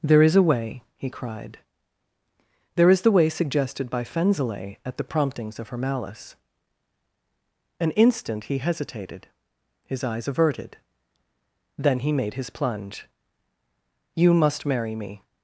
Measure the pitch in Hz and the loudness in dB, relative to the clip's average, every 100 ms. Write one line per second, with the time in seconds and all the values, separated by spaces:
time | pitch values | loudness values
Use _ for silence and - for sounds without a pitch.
0 | 143 151 156 185 175 123 113 127 _ _ | 6 6 8 6 4 2 -2 -10 _ _
1 | 131 - 120 110 117 113 _ _ _ _ | -8 -8 -10 -8 -12 -16 _ _ _ _
2 | _ _ _ _ _ _ _ - 175 185 | _ _ _ _ _ _ _ 4 6 6
3 | 233 196 160 - 156 147 131 - 127 123 | 4 4 2 0 0 0 -2 -4 -4 -4
4 | 120 165 185 170 127 104 101 101 127 - | -4 0 0 2 -2 -4 -8 -10 -10 -8
5 | - 156 143 127 110 107 113 120 131 135 | -4 -2 -2 -4 -10 -10 -10 -6 -4 -4
6 | 92 110 - - _ _ _ _ _ _ | -6 -12 -20 -20 _ _ _ _ _ _
7 | _ _ _ _ _ _ _ _ 160 - | _ _ _ _ _ _ _ _ -2 4
8 | 233 - - 107 - 135 139 165 143 113 | 4 4 -6 -6 -4 -4 -2 -4 -6 -8
9 | 95 92 - _ _ _ _ _ _ 131 | -10 -12 -16 _ _ _ _ _ _ -6
10 | 123 113 127 135 160 127 110 - _ _ | -4 -4 -4 0 0 0 -10 -16 _ _
11 | _ _ _ _ _ _ _ - 139 127 | _ _ _ _ _ _ _ -2 0 0
12 | 143 147 104 135 127 - 135 107 101 - | 0 -2 -2 -6 -10 -4 -4 -4 -10 -14
13 | - _ _ _ _ _ _ _ _ _ | -18 _ _ _ _ _ _ _ _ _
14 | _ - 175 170 151 - 147 127 113 110 | _ 2 4 6 2 0 -4 -2 -4 -6
15 | 104 101 _ _ | -10 -12 _ _